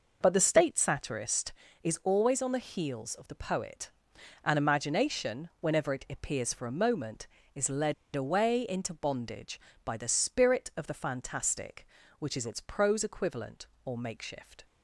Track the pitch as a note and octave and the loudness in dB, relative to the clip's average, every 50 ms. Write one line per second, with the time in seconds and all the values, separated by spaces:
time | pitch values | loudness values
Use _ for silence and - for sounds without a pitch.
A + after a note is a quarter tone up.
0 | _ _ _ _ - F3+ E3+ G3 - - - - - - - - - - D3+ C3 | _ _ _ _ 4 4 6 6 4 8 8 8 8 8 2 0 2 2 0 -2
1 | - - B2 G#2+ G#2 - - - - - - - - - - _ - E3 D#3+ - | -2 -6 -6 -6 -4 -2 -2 -2 -2 -6 -12 -16 -20 -20 -20 _ -2 -2 -2 0
2 | _ F#3+ F#3+ G3+ G#3+ B3 C4+ C4 C4 B3+ B3+ B3+ A#3+ - - G3 E3 C#3+ B2+ A2 | _ 2 4 6 4 4 2 2 0 -2 -2 -2 -4 -6 -6 -4 -4 -4 -4 -6
3 | G#2+ - - - - - C#3+ _ - - F#3 C3+ - - - _ - - _ _ | -8 -10 -12 -12 -12 -16 -14 _ -4 -2 -2 -2 -2 -4 -10 _ -14 -14 _ _
4 | _ _ _ - - - - - - D#3+ D3+ D3 C#3+ D3+ C#3+ D3 - D3 D3 F#3+ | _ _ _ -20 -20 -20 -20 -4 0 2 2 4 4 4 4 4 2 0 2 2
5 | C4 D4+ - - - A#2+ G#2+ C3 E3 F3 _ _ - D#3+ D3+ D#3 C#3 D3 C3+ C3 | 2 2 0 -4 -4 -4 -6 -6 -10 -14 _ _ 0 2 2 2 2 0 -4 -4
6 | - - B2+ - - - D3+ C3 A#2+ - - - B2+ A#2+ B2 D#3+ G#3+ A#3+ A#3+ F3 | -4 -12 -12 -10 -6 -4 -2 -2 -2 -2 -4 -6 -6 -6 -2 0 2 2 2 0
7 | A#2 A2 A2 - - - _ _ _ _ _ C#3+ C3 - C3+ C#3 D3+ D3+ D3 _ | -4 -8 -10 -14 -18 -20 _ _ _ _ _ -6 -4 -2 0 0 0 0 0 _
8 | _ _ - C#3+ C3+ C3+ E3+ G3+ A3 A#3 A#3+ B3 B3 - F#3+ F#3 F#3 - E3 - | _ _ -4 -2 0 2 2 2 4 4 2 0 0 -2 -4 -4 -4 -6 -8 -2
9 | - D3 C3+ B2+ A#2+ A2 A2 G#2+ A#2 - - - - - - - _ - A#2 A2 | 0 0 0 0 -4 -6 -8 -12 -10 -14 -14 -16 -16 -20 -20 -8 _ -6 -6 -4
10 | A#2+ A#2 - - - - _ B3+ B3+ B3 B3+ - _ - _ - D3 - D3+ - | -2 0 2 2 0 0 _ 4 6 6 6 2 _ -8 _ -8 -6 -6 -8 -4
11 | - D3 B2+ B2+ - - - C3+ - - - - - - _ - - - - - | -4 -4 -4 -4 -6 -6 -6 -2 -2 -2 -2 -4 -6 -12 _ -18 -20 -20 -20 -20
12 | - - - _ D#3 C#3+ - C3+ A2 A#2 G2+ - - - - - G3+ G3+ G#3+ G#3+ | -20 -20 -12 _ -6 -4 -4 -4 -6 -6 -8 -10 -12 -10 0 2 4 4 4 2
13 | A3 G#3 - - G3+ E3+ - A#2+ G#2+ G#2+ - _ - - _ _ _ C3+ B2 A#2 | -2 -4 -4 -2 -2 -2 -2 -4 -8 -8 -12 _ -20 -20 _ _ _ -6 -6 -4
14 | A#2+ A#2 A2 - - - - - - - - - - _ _ _ | -4 -6 -6 -8 -10 -12 -12 -14 -16 -20 -20 -20 -20 _ _ _